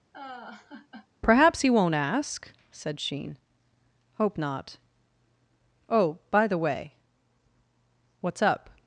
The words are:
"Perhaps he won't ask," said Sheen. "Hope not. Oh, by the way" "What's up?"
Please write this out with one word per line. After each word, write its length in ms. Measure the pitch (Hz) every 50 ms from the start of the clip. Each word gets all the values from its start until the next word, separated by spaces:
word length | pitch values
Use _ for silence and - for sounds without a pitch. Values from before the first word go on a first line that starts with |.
| _ _ _ 285 277 262 254 240 226 - 220 - _ _ 285 226 - _ - 220 _ _ _ _ -
"Perhaps 380 | 220 226 254 302 330 330 -
he 80 | - 262
won't 240 | 240 220 185 170 160
ask," 580 | 151 143 139 190 277 - - - - - - - _ _ _
said 300 | _ - - 156 151 147
Sheen. 380 | - - 147 139 156 151 143 - _ _ _ _ _ _ _ _ _ _ _ _ _ _ _ -
"Hope 200 | 214 202 -
not. 420 | - 156 143 135 143 165 - - _ _ _ _ _ _ _ _ _ _ _ _ _ _ _ _ _ _ _ _ _ _
Oh, 300 | - 233 220 190 156 156 - _ _
by 160 | - 208 226
the 120 | 208 190 170
way" 340 | 165 151 131 - - 151 _ _ _ _ _ _ _ _ _ _ _ _ _ _ _ _ _ _ _ _ _ _ _ _ _ _
"What's 200 | - 180 170 -
up?" 300 | 214 190 131 - - - - _ _